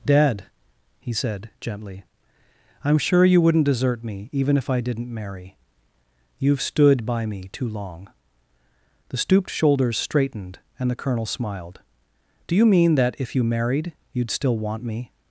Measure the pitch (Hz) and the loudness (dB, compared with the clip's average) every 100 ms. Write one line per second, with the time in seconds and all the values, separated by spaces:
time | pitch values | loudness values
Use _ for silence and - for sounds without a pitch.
0 | - 143 147 104 - _ _ _ _ _ | 4 4 4 0 -10 _ _ _ _ _
1 | - 113 120 101 107 _ 117 104 104 95 | -6 -4 -4 -6 -10 _ -8 -8 -10 -14
2 | - _ _ _ _ _ _ _ 139 151 | -16 _ _ _ _ _ _ _ 0 2
3 | - 180 185 180 165 160 143 123 127 117 | 4 4 6 6 4 4 2 2 0 -2
4 | 113 98 104 139 139 143 - 127 117 113 | -6 -8 -6 -2 0 0 0 -2 -2 -6
5 | 120 117 104 95 92 _ _ _ _ _ | -6 -8 -8 -10 -14 _ _ _ _ _
6 | _ _ _ _ 135 143 - - 143 135 | _ _ _ _ 0 0 -2 4 6 6
7 | 113 117 110 98 92 - 120 107 98 82 | 0 -4 -4 -6 -12 -8 -6 -6 -8 -12
8 | 98 _ _ _ _ _ _ _ _ _ | -18 _ _ _ _ _ _ _ _ _
9 | _ 127 - 190 190 - 151 139 123 113 | _ -6 2 2 2 0 2 4 0 -2
10 | - 147 135 107 92 - _ _ 127 123 | -2 -2 -2 -4 -10 -14 _ _ -4 -2
11 | 139 120 113 - 113 98 85 - _ _ | -2 -2 -4 -6 -6 -6 -10 -16 _ _
12 | _ _ _ _ - 175 226 185 170 147 | _ _ _ _ -2 2 4 6 4 4
13 | 127 - 131 131 117 117 120 139 160 _ | 2 -2 -4 0 0 0 0 -2 -4 _
14 | _ 123 117 - 135 117 107 110 117 110 | _ -4 -4 -2 -2 0 -4 -6 -6 -8
15 | 123 _ _ | -10 _ _